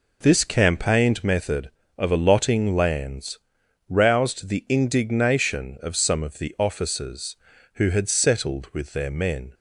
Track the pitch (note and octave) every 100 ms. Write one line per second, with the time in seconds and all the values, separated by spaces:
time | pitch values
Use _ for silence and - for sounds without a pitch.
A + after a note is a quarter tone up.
0 | _ _ C#3 D#3 - - F#2+ E2+ - A2+
1 | A#2+ A#2 G2+ F2+ - C#2+ C#2+ _ _ -
2 | F2+ F2 F2 G#2 - A2 G#2+ F2+ F2 D2+
3 | C2+ C2+ - - _ _ _ _ _ F#2
4 | A2 A#2 B2+ - F#2+ G2 - C3 C3 B2+
5 | A2+ A#2 A#2+ C3+ - C#2+ C2 C#2 D#2+ F2
6 | - D#2+ D2+ - D2+ - G#2 - F2 -
7 | C2+ B1 - - _ _ _ - G2+ G2+
8 | G2+ - D3 A2+ D2 C2+ C2+ D#2 C#2+ -
9 | C#2+ D2 F#2 C#2+ B1+ _